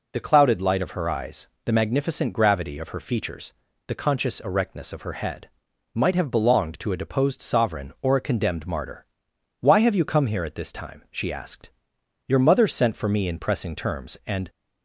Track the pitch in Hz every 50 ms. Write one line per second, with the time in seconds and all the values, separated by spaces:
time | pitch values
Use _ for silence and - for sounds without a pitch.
0 | _ _ - 120 - - 156 147 143 131 113 87 95 92 98 95 92 87 - 95
1 | 85 85 78 69 65 67 78 - - _ _ _ _ 127 113 113 110 107 117 139
2 | - - 147 - 160 120 - 113 110 104 101 90 82 76 71 73 80 - - 85
3 | - - 123 110 - - 67 - - - _ _ _ _ _ _ _ - 113 -
4 | - 147 143 123 - 127 - - - 104 90 98 92 - _ 82 69 - - 78
5 | - 90 85 - - 95 71 - - - _ _ _ _ _ _ _ _ _ 113
6 | 127 180 175 175 165 131 107 113 107 120 127 110 85 80 80 - - 107 95 85
7 | 82 - - 135 135 139 131 - - - - 117 113 101 85 71 69 71 - _
8 | - 131 135 131 - - 127 107 107 98 85 82 78 87 87 76 67 - - -
9 | _ _ _ _ _ _ _ _ _ _ _ _ - 131 160 208 220 240 208 190
10 | 147 - - 156 143 110 110 95 85 78 - - 82 - - - - 73 73 76
11 | _ _ - - - 87 73 69 - - - _ - - _ _ _ _ _ _
12 | _ _ _ _ _ - 131 131 131 139 190 240 226 180 - - 123 117 - -
13 | - 104 104 107 98 90 82 82 - - 104 - - 87 80 - - 110 80 69
14 | 64 65 - - _ - 101 95 95 85 _ _ _ _ _ _